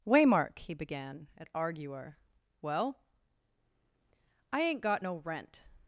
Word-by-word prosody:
Waymark," 280 Hz, +3 st, +8 dB
he 175 Hz, -, -9 dB
began 145 Hz, -2 st, -9 dB
at 160 Hz, -, -15 dB
arguer. 155 Hz, -3 st, -5 dB, 0.4 s
"Well?" 215 Hz, -, -2 dB, 1.5 s
"I -, -, +2 dB
ain't 325 Hz, -6 st, +2 dB
got 205 Hz, -3 st, +1 dB
no 180 Hz, -1 st, -3 dB
rent." 160 Hz, -2 st, -9 dB
160 Hz, 110 wpm, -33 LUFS, 150-215 Hz, 1.5 s, Waymark